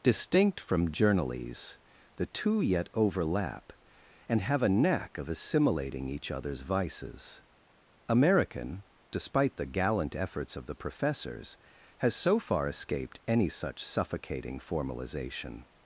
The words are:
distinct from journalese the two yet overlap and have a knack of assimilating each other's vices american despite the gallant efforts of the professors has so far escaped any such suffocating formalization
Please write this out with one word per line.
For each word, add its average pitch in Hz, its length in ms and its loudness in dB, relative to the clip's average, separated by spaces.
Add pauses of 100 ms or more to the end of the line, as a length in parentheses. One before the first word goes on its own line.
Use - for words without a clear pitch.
distinct 185 560 4
from 85 320 2
journalese 65 840 2 (380)
the - 100 -2
two - 360 0
yet 92 320 2
overlap 90 760 0 (560)
and 113 140 2
have 127 220 0
a 107 60 4
knack 123 480 2
of 73 120 -6
assimilating 76 800 0
each 71 220 -6
other's 67 300 -4
vices 82 800 -6 (680)
american 113 760 2 (280)
despite 135 460 0
the 73 80 -2
gallant 92 500 0
efforts 78 400 -4
of 65 100 -10
the 71 100 -8
professors - 840 -6 (420)
has 117 160 0
so 202 240 2
far 76 280 0
escaped - 600 -6
any 113 200 4
such - 360 -6
suffocating 67 760 -4
formalization 64 1040 -6 (200)